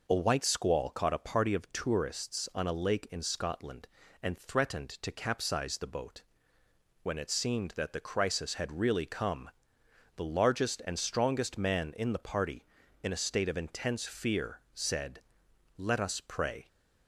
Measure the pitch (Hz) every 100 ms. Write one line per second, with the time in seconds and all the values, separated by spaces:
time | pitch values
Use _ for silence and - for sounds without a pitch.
0 | - 92 90 135 - - 90 80 67 -
1 | 82 78 - 113 110 95 - - 131 107
2 | 69 - - - - 95 90 82 95 104
3 | - 92 80 - 87 - 71 64 - _
4 | - - 92 90 - 131 139 78 69 -
5 | - - 110 113 - 82 69 - 69 67
6 | 64 - _ _ _ _ _ _ _ _
7 | 90 78 73 - 123 120 92 - 76 -
8 | - 104 98 - 78 - 80 78 120 98
9 | 76 - 107 73 65 _ _ _ _ -
10 | _ - 82 85 117 123 131 - - 87
11 | - 120 123 131 120 - 95 92 82 -
12 | 113 104 - 101 90 62 _ _ - _
13 | 98 90 - 104 92 85 82 - 127 117
14 | - - 120 101 60 - _ - - 76
15 | 69 62 _ _ _ _ _ - 98 117
16 | 98 - - - 78 58 - _ _ _